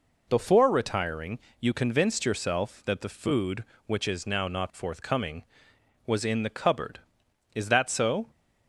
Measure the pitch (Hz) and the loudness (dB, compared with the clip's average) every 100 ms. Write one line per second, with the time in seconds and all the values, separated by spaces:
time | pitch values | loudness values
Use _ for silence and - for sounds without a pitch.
0 | _ _ _ 120 - 196 262 156 - 101 | _ _ _ 0 6 6 6 4 0 -2
1 | 87 78 80 117 - _ 120 - 120 120 | -2 -4 -8 -10 -12 _ -2 0 0 2
2 | 196 - 127 104 98 87 104 - - 98 | 2 0 -2 -2 -2 -2 -2 -6 -6 -4
3 | 98 - 160 135 92 98 - _ - 107 | -6 -6 0 0 0 -4 -10 _ -6 -4
4 | - 90 104 101 92 92 92 - 90 80 | -2 -4 -2 -2 -2 -2 -6 -6 -8 -8
5 | - 135 87 80 - _ - _ _ _ | -2 -2 -2 -8 -16 _ -20 _ _ _
6 | - 107 110 113 107 - 175 135 65 - | -2 -2 0 -2 -2 0 0 0 -6 -12
7 | _ _ _ _ _ 113 104 120 131 - | _ _ _ _ _ -8 4 4 4 0
8 | 113 165 226 _ _ _ | 0 0 -6 _ _ _